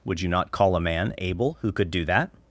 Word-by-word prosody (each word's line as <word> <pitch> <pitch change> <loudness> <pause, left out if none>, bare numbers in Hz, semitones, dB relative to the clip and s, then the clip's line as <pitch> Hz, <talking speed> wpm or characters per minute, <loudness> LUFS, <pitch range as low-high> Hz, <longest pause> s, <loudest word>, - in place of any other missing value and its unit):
Would 95 -3 -4
you 90 - -2
not 90 +1 0
call 95 -2 +4
a 85 - +1
man 85 +5 -1
able 95 - -2
who 110 - -1
could 100 -3 -1
do 85 -2 -1
that? - - +2
90 Hz, 265 wpm, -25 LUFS, 85-100 Hz, -, call